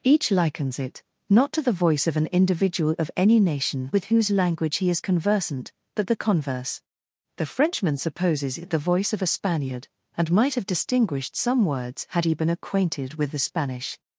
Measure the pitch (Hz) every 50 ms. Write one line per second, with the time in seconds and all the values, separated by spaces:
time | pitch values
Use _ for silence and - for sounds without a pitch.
0 | _ 254 285 302 - - 202 185 170 156 - - 143 131 123 - 135 127 _ -
1 | _ _ _ _ _ _ 196 226 269 285 - 320 269 254 202 170 180 165 156 143
2 | - 170 147 151 156 - - 180 190 180 185 165 190 185 - - 160 151 156 -
3 | 156 - - - 185 208 233 226 202 175 147 139 - - - 131 127 135 - 202
4 | - - 226 226 214 202 202 196 180 175 165 - 160 156 - - 185 180 175 -
5 | - - 185 170 160 202 214 202 - - 143 131 120 - _ _ _ _ _ -
6 | 196 - 226 _ - 226 196 160 139 143 131 127 127 - - - _ _ _ _
7 | _ _ _ _ _ _ _ - 160 - - - 285 339 349 - 208 160 143 135
8 | - 160 - - 185 180 156 139 139 135 131 165 165 - - 151 147 175 175 185
9 | 202 - - 175 185 170 - - - 185 170 156 139 131 131 123 - _ _ _
10 | _ _ _ - 170 156 170 196 240 285 - 254 190 - 185 - - - 254 254
11 | 240 - 139 135 135 - - - - 240 262 262 208 165 143 127 123 123 123 -
12 | - _ - 175 165 165 160 156 160 165 170 - - - - 196 190 165 - -
13 | 131 131 147 151 147 139 151 143 - - _ 170 147 135 127 123 - - - _
14 | _ _ _